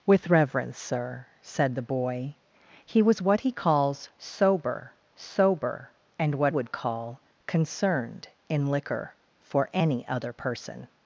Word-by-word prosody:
"With 195 -3 +5
reverence, 145 -7 +3
sir," 125 +1 -6
said 135 -5 0
the 135 - -3
boy, 125 +2 -3 0.5
"he 225 - +4
was 220 -2 +5
what 200 +3 +4
he 260 - +1
calls 140 - +1
sober 195 -5 0 0.2
sober, 190 -3 0 0.3
and 155 -3 +1
what 140 0 +2
would 125 -4 -2
call 115 +3 -5 0.3
concerned 160 - -1 0.2
in 150 -3 0
liquor 140 0 -3 0.3
for 140 -1 0
any 155 -9 +1
other 125 -1 -4
person." 120 -1 -7
140 Hz, 130 wpm, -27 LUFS, 125-180 Hz, 0.5 s, With